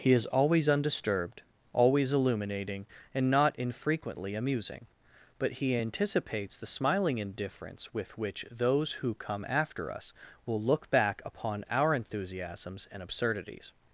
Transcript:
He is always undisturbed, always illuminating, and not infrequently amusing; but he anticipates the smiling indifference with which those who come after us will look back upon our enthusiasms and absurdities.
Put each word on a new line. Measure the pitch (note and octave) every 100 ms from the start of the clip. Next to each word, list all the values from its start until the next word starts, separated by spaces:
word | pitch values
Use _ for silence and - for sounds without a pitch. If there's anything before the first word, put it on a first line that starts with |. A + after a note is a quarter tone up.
He | C3+
is | B2
always | A2 C3 D3 E3 D3
undisturbed, | D3 D3 - - G2 F2 - _ _ _
always | - B2 C#3+ C3
illuminating, | C#3 C3 A2 G2+ G2+ G2 G2 G2 - -
and | C#3 C3
not | C3+ D3
infrequently | - B2 - D3 D#3+ - - G2
amusing; | G#2 B2+ B2+ G#2 - A#2 _ _ - - _
but | C3+
he | - C3+ B2
anticipates | A2+ - G3+ F3 - A2 G2+ -
the | -
smiling | - C3+ F#3 F#3 A#2+
indifference | G2+ F#2+ G2 - F2 G2 -
with | A2+ F#2+ -
which | G#2+ - -
those | A#2 B2 C#3 D3+ -
who | B2
come | A2 - G2+ G2+
after | C3+ D#3 - D2
us | - - - - - -
will | A2
look | A2 D3 -
back | C3 G#2 F#2+ -
upon | - A2+ G#2 G#2
our | B2 D#3
enthusiasms | C#3+ A2+ A2 F#2 F#2 F2 E2+ F#2 F#2+ -
and | G2+
absurdities. | F2+ - A#2 G#2 - - - _ _